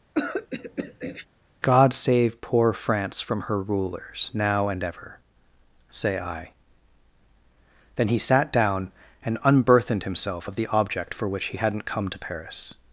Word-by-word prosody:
God 130 0 +6
save 120 -3 +3
poor 115 -2 +2
France 105 -4 -2
from 105 -5 -4
her 105 0 -3
rulers 95 -2 -4
now 100 -1 +1
and 95 -3 -4
ever, 85 -1 -9 0.7
say - - +2
I." - - -9 1.4
Then 120 - +1
he 120 +2 +1
sat 130 +5 +4
down 100 -5 +1 0.3
and 115 0 -3
unburthened 125 -6 +5
himself 95 0 +1
of 100 - -9
the 110 -1 -3
object 105 -2 -1
for 110 - -5
which 95 -1 -3
he - - -8
hadn't 105 -1 -2
come 105 -3 -4
to 100 - -8
Paris. - - -2
105 Hz, 135 wpm, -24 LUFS, 100-120 Hz, 1.4 s, God